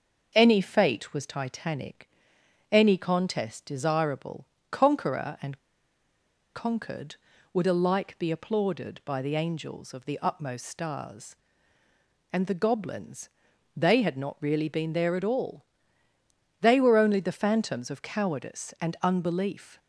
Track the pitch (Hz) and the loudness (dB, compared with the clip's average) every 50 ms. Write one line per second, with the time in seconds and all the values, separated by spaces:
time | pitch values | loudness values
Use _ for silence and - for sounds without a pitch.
0 | _ _ _ _ _ _ _ 220 233 233 226 196 180 - - 220 196 151 117 - | _ _ _ _ _ _ _ 6 8 8 8 6 2 2 2 4 4 4 2 -2
1 | - - - 147 - - - 143 135 127 - - - 165 156 131 - - - _ | -8 -8 -8 -8 -8 -6 -8 -6 -6 -6 -8 -8 -6 -6 -6 -6 -8 -12 -14 _
2 | - _ _ _ _ _ _ _ _ _ _ _ _ _ 208 214 220 214 190 175 | -20 _ _ _ _ _ _ _ _ _ _ _ _ _ 4 6 6 6 4 2
3 | - 180 180 180 185 180 - - 110 113 - - _ - 147 131 131 160 156 160 | 2 0 0 0 0 -2 -4 -6 -6 -6 -10 -16 _ -10 -8 -4 -2 0 0 0
4 | 160 147 135 - - - - - - _ _ _ _ _ - - 262 285 294 285 | 0 -2 -4 -6 -10 -14 -14 -14 -18 _ _ _ _ _ 0 4 4 4 4 2
5 | - 147 127 - - 143 151 - - 139 139 _ _ _ _ _ _ _ _ _ | -2 -4 -4 -4 -6 -8 -10 -10 -10 -12 -12 _ _ _ _ _ _ _ _ _
6 | _ _ _ _ _ _ _ _ _ _ _ - - 233 233 214 - - - - | _ _ _ _ _ _ _ _ _ _ _ -8 -6 -4 -4 -4 -6 -10 -10 -12
7 | 139 151 - _ _ _ _ _ _ _ _ 180 170 190 175 175 175 180 185 196 | -12 -14 -16 _ _ _ _ _ _ _ _ 0 2 2 2 2 2 2 2 0
8 | - - - _ 180 165 160 - - - 220 208 202 196 170 - - 104 - - | -2 -6 -8 _ -4 -4 -4 -4 -4 -4 -2 0 0 -2 -4 -6 -8 -12 -12 -12
9 | _ - 143 131 131 143 151 151 160 170 165 147 - 139 - - - - - 131 | _ -6 -6 -4 -4 -2 -2 -2 -2 -2 -4 -6 -8 -10 -12 -12 -14 -14 -16 -12
10 | _ - 147 - - 185 - - 151 135 123 117 - - - - 165 160 143 131 | _ -8 -8 -2 -2 -4 -4 -2 -8 -8 -8 -8 -10 -14 -10 -8 -8 -6 -6 -8
11 | 120 - 101 107 - - - _ _ _ _ _ _ _ _ _ _ _ _ _ | -10 -12 -14 -18 -20 -20 -20 _ _ _ _ _ _ _ _ _ _ _ _ _
12 | _ _ _ _ _ _ - 180 185 175 196 165 220 220 240 220 180 165 127 107 | _ _ _ _ _ _ -4 -2 -2 -2 0 0 2 2 2 0 -2 -8 -10 -10
13 | - - 135 - - _ _ _ _ _ _ _ _ _ _ 147 147 170 214 262 | -12 -14 -16 -18 -18 _ _ _ _ _ _ _ _ _ _ 2 4 6 6 6
14 | 220 175 135 135 139 143 - _ 151 147 151 151 156 156 - 160 160 160 156 170 | 4 0 -2 -2 -8 -8 -8 _ -2 -2 0 0 -2 -2 -4 -4 -4 -2 -2 0
15 | 170 175 175 185 175 208 254 262 175 - - 147 _ _ _ _ _ _ _ _ | 0 0 0 -2 -2 -2 -2 -2 -4 -6 -8 -14 _ _ _ _ _ _ _ _
16 | _ _ _ _ _ _ _ _ _ _ _ _ 175 226 247 277 254 247 226 220 | _ _ _ _ _ _ _ _ _ _ _ _ 6 6 6 8 6 6 8 8
17 | 214 214 202 196 165 185 - - - 202 220 226 214 - 135 120 123 - 143 - | 6 6 4 2 0 -2 -4 0 0 2 2 2 0 -2 -6 -6 -6 -8 -10 -10
18 | - - - 214 208 185 156 123 - - - - - - - _ 170 165 165 - | -10 -8 -4 -2 -2 -2 -2 -4 -6 -10 -14 -14 -14 -14 -8 _ -4 -4 -2 0
19 | - 180 185 180 165 175 170 180 196 202 - - - - - _ _ | 0 0 0 0 0 -2 -2 -2 -4 -4 -6 -8 -16 -20 -20 _ _